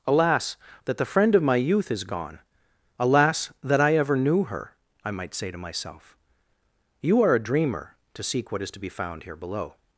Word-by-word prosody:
Alas, 160 +4 +3 0.3
that - - -3
the - - 0
friend 205 +2 +4
of 195 - +6
my 130 -3 +3
youth 180 +8 +1
is 105 -5 -3
gone! 85 -4 -9 0.6
Alas, 145 +5 +4
that 140 +1 +3
I 150 +2 +5
ever 145 -1 +2
knew 150 +9 +2
her! - - -10 0.3
I 100 - -5
might 95 -3 -8
say 95 -3 -5
to 90 - -14
myself, 85 -2 -10 0.8
"You 210 - +4
are - - +5
a 115 - +1
dreamer 135 +1 -2 0.2
to - - -12
seek - - -3
what 100 - -5
is 100 - -6
to 100 - -16
be 95 -2 -8
found 85 -3 -8
here - - -13
below." - - -8
135 Hz, 200 wpm, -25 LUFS, 100-160 Hz, 0.8 s, of